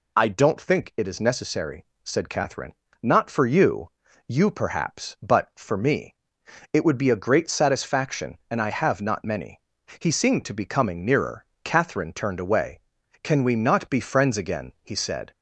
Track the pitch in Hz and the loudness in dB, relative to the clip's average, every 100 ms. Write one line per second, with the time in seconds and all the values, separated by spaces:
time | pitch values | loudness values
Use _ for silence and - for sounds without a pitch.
0 | _ - 113 95 143 - - 180 - - | _ 0 0 4 2 2 0 -2 0 -6
1 | 95 90 110 127 - 104 78 69 _ _ | -6 0 0 0 -6 -6 -6 -10 _ _
2 | - 107 82 - - - - _ _ _ | -6 -6 -4 -6 -6 -8 -14 _ _ _
3 | 113 190 - - 123 160 135 55 - _ | 2 2 2 0 2 6 4 2 -10 _
4 | _ _ - 123 202 - 95 82 53 - | _ _ -4 2 2 2 -2 -2 -6 -8
5 | - - 104 117 - _ - 98 127 123 | -16 -14 2 2 2 _ -6 -2 0 -2
6 | - _ _ _ - - - 151 165 123 | -6 _ _ _ -20 -20 0 2 2 2
7 | 135 107 - 147 - - 147 131 - 135 | 2 2 4 2 2 0 2 2 0 -4
8 | 135 - - - _ 117 107 101 156 95 | -4 -8 -10 -12 _ -4 -2 -2 -2 -2
9 | 104 104 107 107 60 - _ _ _ - | -4 -4 -4 -6 -6 -16 _ _ _ -4
10 | 170 - 240 220 - 104 98 147 110 87 | -2 0 2 0 -2 -8 -4 0 0 -2
11 | 95 131 64 60 _ _ - 160 175 - | 0 0 0 -8 _ _ 0 0 0 -6
12 | 80 - 107 92 90 104 - - _ _ | -6 -4 -4 -4 0 0 0 -10 _ _
13 | _ _ - 147 123 117 117 190 - 135 | _ _ -2 0 2 2 2 0 0 -4
14 | - 135 139 104 90 80 65 _ - 104 | 0 2 2 0 -4 -6 -8 _ -10 -8
15 | - 73 - _ | -6 -8 -8 _